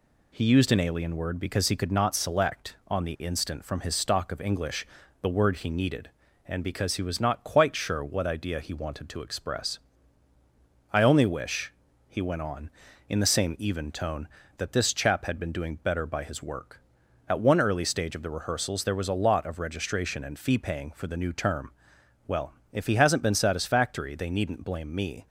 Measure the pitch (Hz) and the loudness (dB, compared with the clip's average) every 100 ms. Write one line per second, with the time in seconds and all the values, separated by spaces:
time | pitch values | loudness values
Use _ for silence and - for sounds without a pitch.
0 | _ _ _ - 113 131 127 107 85 85 | _ _ _ -2 6 6 8 4 4 0
1 | 85 82 82 90 90 104 92 101 90 98 | -2 -2 -4 -4 -2 0 0 0 2 2
2 | 101 - - 87 92 - - - _ 98 | 2 0 -2 2 0 -2 -16 -20 _ -2
3 | 85 - 85 87 - 78 - 92 85 - | -2 -4 -4 -2 -4 -6 -4 -4 -2 -4
4 | - 98 87 87 101 95 78 - - - | 2 0 0 -6 -2 -2 -2 -6 -10 -20
5 | - _ 92 92 104 90 87 82 95 - | -20 _ 0 4 4 2 -4 -2 -2 -4
6 | - _ _ _ - 92 90 - 92 - | -12 _ _ _ -8 -4 -4 -2 -2 -2
7 | 90 85 120 - - 147 156 - - 80 | -4 0 0 -2 2 4 4 2 -4 -4
8 | 71 92 87 82 90 80 73 78 78 71 | -4 -2 -2 -4 -4 -6 -6 -8 -8 -10
9 | 76 82 73 - - 60 - - _ _ | -12 -12 -10 -8 -6 -6 -6 -8 _ _
10 | _ _ _ _ _ _ _ _ _ 104 | _ _ _ _ _ _ _ _ _ 6
11 | 113 151 113 80 60 - - _ _ _ | 8 8 6 2 -4 -6 -8 _ _ _
12 | _ - 90 85 78 71 78 - - - | _ -4 -4 -4 -6 -8 -12 -14 -20 -20
13 | _ 104 98 - 87 80 104 82 76 - | _ 2 4 2 2 0 -4 -2 -6 -6
14 | 85 76 76 - - - 92 127 113 - | -6 -6 -10 -16 -20 -8 -2 0 0 2
15 | 113 92 - 85 85 85 82 78 95 85 | 2 2 -2 -4 -4 -4 -4 -4 -2 -2
16 | 78 73 73 71 73 69 - - _ _ | -2 -6 -8 -10 -8 -10 -12 -20 _ _
17 | _ _ - 87 117 165 117 90 85 - | _ _ -2 4 6 6 4 2 0 0
18 | 82 80 82 78 - 82 - 101 - 98 | -2 -4 -6 -6 -6 -6 -4 -2 -2 0
19 | 95 92 110 98 82 82 82 82 - 95 | 0 2 4 4 0 -6 -6 -6 -4 -2
20 | 90 - 69 73 - 127 - 76 73 - | -2 -6 -8 -6 0 0 0 -6 -8 -10
21 | 87 82 90 82 104 78 67 _ _ - | -6 -2 -4 0 0 0 -6 _ _ -20
22 | _ _ - 85 69 - _ 107 110 113 | _ _ -4 -4 -4 -14 _ -6 0 6
23 | 147 147 113 101 107 90 - 123 123 - | 6 6 2 2 2 2 2 2 2 -2
24 | 69 73 87 95 104 - - 87 76 87 | -8 -6 -2 -2 -2 -4 -6 -6 -4 -4
25 | 92 60 - | -4 -6 -14